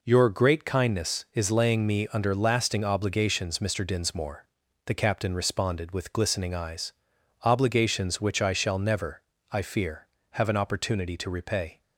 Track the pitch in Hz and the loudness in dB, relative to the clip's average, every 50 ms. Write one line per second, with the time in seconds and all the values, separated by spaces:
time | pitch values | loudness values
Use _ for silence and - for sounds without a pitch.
0 | _ 117 117 127 127 117 90 - 120 135 156 156 - - - 135 127 120 104 90 | _ 6 6 8 8 6 4 4 4 4 4 2 0 -2 0 2 2 2 0 0
1 | 82 - - - - _ _ 117 104 95 110 113 117 117 113 113 107 107 104 104 | -2 -4 -6 -6 -8 _ _ -2 0 2 2 4 4 4 2 2 2 2 0 0
2 | 107 - - 110 101 101 98 98 107 113 120 123 - - - 104 107 101 101 95 | -2 -2 -2 -2 0 0 0 2 2 2 2 2 0 -2 -2 -2 0 0 -2 0
3 | 101 101 90 107 107 101 - - 95 85 82 - 104 92 - - 98 85 95 87 | -2 -2 0 0 0 0 0 -2 -4 -6 -4 -4 -4 -4 -2 -4 -4 -2 -2 -4
4 | 87 - - 85 78 73 71 - _ _ _ _ _ _ _ _ _ - 117 - | -4 -4 -4 -4 -6 -6 -8 -14 _ _ _ _ _ _ _ _ _ -6 -2 0
5 | - 107 98 - - 95 90 90 87 - - - 98 92 87 82 85 85 92 95 | 2 0 0 0 -2 -4 -2 -2 -4 -2 -2 0 -2 -2 -2 -4 -8 -6 -6 -6
6 | - - - 113 107 - - 101 92 87 90 87 85 82 82 82 - - _ _ | -6 -4 -2 -2 0 0 0 -2 -4 -4 -4 -6 -6 -8 -8 -10 -10 -12 _ _
7 | _ _ _ _ _ _ _ _ - 113 123 123 135 120 107 117 113 107 - - | _ _ _ _ _ _ _ _ 2 2 2 4 2 2 4 2 2 2 0 -2
8 | 98 90 87 - 104 104 - - 107 95 92 - - 110 98 98 98 107 110 98 | -2 -4 -2 -2 -2 -2 0 0 0 0 0 0 -2 -2 -2 0 0 0 0 0
9 | 87 76 - - _ _ _ _ _ _ - 104 92 - - 113 95 82 76 - | -2 -8 -10 -14 _ _ _ _ _ _ -4 -4 -4 -2 0 0 0 0 -4 -8
10 | - _ _ _ _ _ - - 113 104 107 101 101 - 104 95 - - 117 101 | -16 _ _ _ _ _ -2 0 0 2 2 0 0 0 -2 -4 -2 -2 -2 -2
11 | 90 87 87 82 - 95 90 87 - - 110 98 85 80 - _ _ _ _ | -2 -4 -6 -6 -6 -6 -6 -6 -4 -4 -4 -4 -4 -6 -10 _ _ _ _